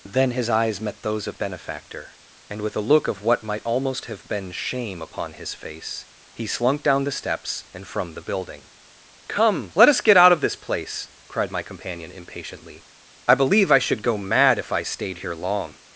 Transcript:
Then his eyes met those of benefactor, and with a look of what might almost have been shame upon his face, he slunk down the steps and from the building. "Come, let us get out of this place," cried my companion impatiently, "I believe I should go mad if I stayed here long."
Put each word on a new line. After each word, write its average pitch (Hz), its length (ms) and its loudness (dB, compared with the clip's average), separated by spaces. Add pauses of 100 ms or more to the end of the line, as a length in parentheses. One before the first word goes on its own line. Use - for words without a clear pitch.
Then 127 280 2
his 120 180 -2
eyes 110 320 2
met 107 220 -6
those 107 240 -2
of 95 100 -8
benefactor, 87 840 -8 (340)
and 104 120 -8
with 104 140 -4
a 110 60 0
look 143 260 4
of 101 160 -4
what 113 220 2
might 107 200 -4
almost 131 420 -2
have 107 200 -10
been 98 240 -4
shame 107 500 -6
upon 80 320 -6
his - 220 -10
face, - 500 -12 (300)
he 117 120 -4
slunk 131 360 0
down 139 220 2
the 139 60 -2
steps - 600 -6
and 95 140 -12
from 87 280 -4
the 85 60 -10
building. 87 460 -6 (640)
"Come, 185 460 2
let 233 140 8
us 269 120 2
get 202 160 6
out 180 160 8
of 151 80 2
this 127 160 0
place," - 520 -4 (200)
cried 101 220 -2
my 90 120 -4
companion 87 480 -10
impatiently, 85 720 -14 (440)
"I 127 80 6
believe 151 360 4
I 135 80 8
should 120 220 0
go 117 160 0
mad 113 400 4
if 104 160 -6
I 87 80 0
stayed 95 380 -6
here 87 160 -6
long." 87 420 -4 (200)